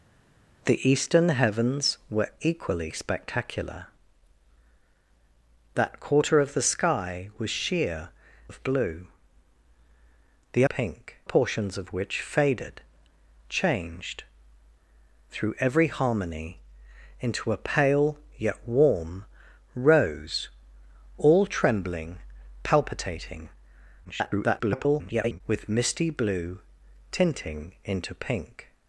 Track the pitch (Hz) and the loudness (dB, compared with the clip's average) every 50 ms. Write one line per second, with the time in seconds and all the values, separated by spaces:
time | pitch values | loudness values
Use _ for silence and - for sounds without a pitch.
0 | _ _ _ - _ _ _ _ _ _ - _ - - 123 - - 135 135 - | _ _ _ -20 _ _ _ _ _ _ -20 _ 0 0 0 4 4 2 2 2
1 | - - - 170 170 175 147 120 135 110 104 113 117 123 135 143 - - - - | 2 4 4 4 6 4 4 4 2 2 2 2 0 0 0 0 -2 -2 -2 -4
2 | _ - 107 107 104 - - _ - 156 165 - - - 92 85 80 80 - - | _ -4 0 0 0 -2 -4 _ -2 -2 -2 0 -4 -4 -2 -2 -4 -6 -8 -10
3 | - - 95 - - - - 123 - - - 107 85 - 80 82 90 - _ _ | -4 -4 -4 -4 -4 -6 -6 -6 -6 -4 -6 -6 -6 -6 -8 -12 -14 -18 _ _
4 | _ _ _ _ _ _ _ _ _ _ _ _ _ _ _ _ _ _ _ _ | _ _ _ _ _ _ _ _ _ _ _ _ _ _ _ _ _ _ _ _
5 | _ _ _ _ _ _ _ _ _ _ _ _ _ _ _ 127 110 - - - | _ _ _ _ _ _ _ _ _ _ _ _ _ _ _ 0 0 0 -2 -14
6 | - - 143 147 143 - 165 151 143 135 - 139 120 - - - - 175 151 110 | -4 2 4 4 4 6 4 4 4 4 0 0 0 0 0 2 2 2 2 0
7 | 92 90 90 90 95 104 - - 113 104 - - - - 185 175 143 95 82 78 | -2 -4 -6 -8 -10 -12 -8 -6 -4 -4 -4 -4 -4 -2 0 0 0 0 -2 -6
8 | 80 - - _ - - - - - - - - - 131 135 139 120 87 80 85 | -8 -12 -18 _ -20 -20 -20 -20 -20 -20 -20 -8 -4 -2 0 0 0 -2 -4 -8
9 | 90 - _ _ _ _ _ - _ _ _ _ _ _ _ _ - _ - _ | -14 -18 _ _ _ _ _ -20 _ _ _ _ _ _ _ _ -20 _ -20 _
10 | - - _ _ _ _ _ _ _ _ - 123 127 139 - - 123 87 - - | -20 -20 _ _ _ _ _ _ _ _ 2 2 2 4 2 -2 -2 -2 -4 -10
11 | - - - _ _ - - 147 123 - - 117 104 98 92 101 87 - - 92 | -18 -20 -20 _ _ 2 4 4 4 4 0 -2 -2 -2 -4 -6 -8 -4 -4 -4
12 | 98 - - - - - - 156 147 143 127 101 - - - - - - _ _ | -4 -4 -6 -8 -8 -2 0 2 4 4 2 0 -4 -12 -14 -16 -20 -20 _ _
13 | _ _ _ _ _ _ - - - - - - - 180 139 98 82 82 82 90 | _ _ _ _ _ _ -20 -20 -16 -8 -4 0 0 0 0 0 -4 -8 -10 -10
14 | - - - - - _ _ - - - - _ _ - _ _ _ _ _ - | -12 -12 -12 -14 -16 _ _ -20 -20 -20 -20 _ _ -20 _ _ _ _ _ -20
15 | _ _ _ _ _ _ - - - 104 - - 131 127 127 160 165 151 - - | _ _ _ _ _ _ -6 -4 -4 -4 -2 0 -2 2 4 4 2 2 0 0
16 | 135 127 117 104 92 85 80 80 80 82 87 - - - - - - - - - | 0 0 2 0 -2 -4 -6 -8 -8 -10 -12 -16 -20 -20 -20 -20 -20 -20 -20 -20
17 | - - - - - 123 107 - - 117 104 - - - - 156 143 139 143 143 | -20 -20 -12 -6 -6 -4 -4 -2 -2 -2 -2 -2 -4 -2 2 4 4 4 4 4
18 | 147 151 147 - - - - - 107 107 - - - 113 117 131 151 143 107 85 | 4 2 0 -6 -18 -20 -10 -2 -2 -2 -2 -4 -8 -2 4 6 6 6 4 2
19 | 80 82 87 92 - - - - - - - - _ _ _ 123 127 147 160 151 | -2 -6 -8 -10 -12 -14 -20 -20 -20 -20 -20 -20 _ _ _ 2 4 6 6 6
20 | 113 82 73 73 76 78 - - - - - - - - - - - - - - | 4 2 -2 -6 -10 -8 -8 -8 -8 -8 -16 -20 -20 -20 -20 -20 -20 -20 -20 -20
21 | - - - - - 147 165 190 202 190 - - - 147 110 101 87 95 87 82 | -20 -20 -6 4 6 6 8 6 4 2 0 2 2 2 2 2 -2 -4 -6 -6
22 | 80 82 92 - - - - - - - - - - - 156 151 139 - 120 - | -6 -10 -12 -14 -16 -18 -18 -18 -18 -18 -18 -12 0 4 4 4 4 2 -6 -6
23 | - 98 85 78 - - 80 80 80 78 - - - - - - - - - - | -6 -6 -6 -8 -10 -12 -12 -14 -14 -16 -20 -20 -20 -20 -20 -20 -20 -20 -20 -20
24 | - 92 - - - - - 98 - 117 107 - - 107 98 - - 143 147 151 | -18 -14 -6 -6 -4 -2 -2 0 2 0 0 2 0 -2 0 0 2 0 0 0
25 | - - 113 110 101 120 117 90 - - 110 101 - - 104 117 120 - - - | -2 -2 -2 -2 -2 -2 -4 -4 -4 -4 -4 -2 -2 -2 0 0 0 0 0 0
26 | 165 165 147 - 120 104 95 90 85 87 92 98 - - - _ - - - - | -2 -2 0 -2 -2 0 0 -2 -4 -6 -8 -12 -16 -20 -20 _ -20 -20 -20 -20
27 | - - - - 185 175 143 - - - 76 76 76 90 - _ _ - 98 92 | -16 -12 0 2 2 2 2 -2 -8 -8 -8 -8 -10 -12 -16 _ _ -4 -2 -2
28 | - - 90 _ - - 127 95 67 - - - - - _ _ _ | -4 -6 -10 _ -4 -2 -2 -2 -4 -8 -16 -20 -20 -20 _ _ _